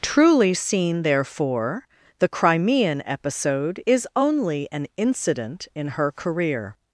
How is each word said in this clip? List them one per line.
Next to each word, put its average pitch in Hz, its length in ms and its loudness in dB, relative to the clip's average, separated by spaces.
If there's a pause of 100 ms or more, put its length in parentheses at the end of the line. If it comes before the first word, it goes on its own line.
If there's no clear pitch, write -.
Truly 277 540 4
seen, 170 480 -2
therefore, 139 800 0 (320)
the 180 100 2
Crimean 170 760 2
episode 143 800 -4
is 247 300 2
only 254 560 0
an 147 240 -4
incident 160 800 -2
in 147 140 -4
her 143 200 0
career. 151 680 -4 (160)